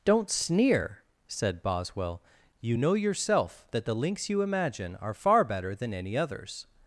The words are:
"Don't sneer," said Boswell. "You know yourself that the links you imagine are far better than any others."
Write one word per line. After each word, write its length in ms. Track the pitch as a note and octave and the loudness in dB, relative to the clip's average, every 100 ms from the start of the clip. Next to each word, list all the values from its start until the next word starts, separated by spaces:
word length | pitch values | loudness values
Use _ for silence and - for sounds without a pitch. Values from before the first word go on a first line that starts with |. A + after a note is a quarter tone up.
"Don't 280 | - A3 G#3 | 6 4 2
sneer," 720 | - - F3 C4 D3+ E2 - _ _ _ | -4 2 4 4 4 0 -10 _ _ _
said 340 | - G#2+ F2 | -2 -2 0
Boswell. 600 | G2 F2+ F2+ - F2 E2+ _ _ _ _ | 0 0 -2 -4 -6 -6 _ _ _ _
"You 160 | A2+ A#2 | -2 2
know 180 | D3 | 2
yourself 720 | G#3 G#3 F#3+ - G3 F2+ - _ | 2 0 -2 2 2 2 -8 _
that 140 | A#2 A2+ | -4 -2
the 100 | A2+ | -2
links 340 | D#3 G3 - | -2 -4 -2
you 140 | G3+ | -2
imagine 520 | G3+ F#3+ E3 - F2+ F#2 | 0 -2 -2 -4 -8 -6
are 180 | G#2 G#2+ | -8 -2
far 280 | G3 A3+ | 4 4
better 300 | A#2 G2 F#2 | 4 -2 -4
than 180 | G2+ A#2+ | -6 -4
any 240 | F#2 F#2 A#2 | -4 -4 -4
others." 520 | D#3+ - - - - _ | -4 -6 -12 -16 -18 _